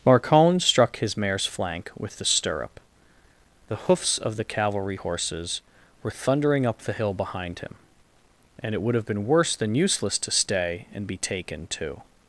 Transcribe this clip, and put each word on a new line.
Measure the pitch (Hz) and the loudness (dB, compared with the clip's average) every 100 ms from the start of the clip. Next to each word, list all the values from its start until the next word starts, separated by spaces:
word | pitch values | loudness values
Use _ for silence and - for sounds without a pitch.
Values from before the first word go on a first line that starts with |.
Marcone | - 127 - 156 170 180 | 8 6 8 6 8 6
struck | - - 117 - | 4 4 4 2
his | 110 | -4
mare's | 110 101 98 | -2 -2 -2
flank | - - 92 87 - | -4 -4 -4 -4 -10
with | - 104 - | -10 -10 -4
the | |
stirrup; | - - 92 78 57 - _ _ _ _ _ _ _ _ _ | -2 0 0 -4 -6 -12 _ _ _ _ _ _ _ _ _
the | |
hoofs | 107 - 180 - - | -6 2 2 2 -2
of | 113 | -2
the | 110 | -4
cavalry | 110 - 104 101 98 | -4 0 0 0 -4
horses | 95 90 87 - 82 85 - _ _ - _ | -4 -4 -2 -4 -6 -6 -8 _ _ -20 _
were | 113 | -8
thundering | - - 139 147 143 123 | -2 0 2 4 2 2
up | - | -2
the | - | -6
hill | 104 107 | -2 -2
behind | 98 98 98 90 85 | -2 -4 -6 -8 -8
him; | - - _ _ _ _ _ _ _ - | -12 -16 _ _ _ _ _ _ _ -10
and | 113 | -4
it | 104 | -2
would | 107 120 | 0 0
have | 107 | 0
been | 104 104 | -4 2
worse | 160 160 - | 4 4 0
than | 107 117 | 0 2
useless | 190 - 101 - | 2 0 -2 -4
to | - | -2
stay | - - 98 87 87 - | -2 0 0 0 -4 -8
and | - 98 | -10 -8
be | 95 | -6
taken | - 95 85 78 80 | -4 -4 -6 -10 -8
too. | - 78 69 - _ | -8 -6 -8 -16 _